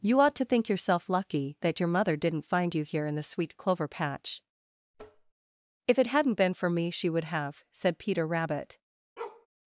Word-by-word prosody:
"You 240 +6 +4
ought 285 +1 +7
to 265 - +2
think 235 -2 +2
yourself 185 -4 +1
lucky 150 -6 -2
that 170 -3 0
your 175 -2 +1
mother 180 -2 +2
didn't 160 -1 -1
find 180 -1 0
you 155 -2 0
here 150 0 -3
in 150 0 -3
the 150 - -4
sweet 165 +3 -4
clover 185 -5 0
patch. 150 -2 -4 1.5
If 245 - +6
it 260 - +6
hadn't 270 -2 +3
been 185 -1 +3
for 180 -1 -1
me 170 0 0
she 175 +1 0
would 165 -1 -1
have," 150 -3 -5
said 180 -3 -1
Peter 185 -5 -1
Rabbit. 165 -2 -3
175 Hz, 185 wpm, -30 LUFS, 160-195 Hz, 1.5 s, ought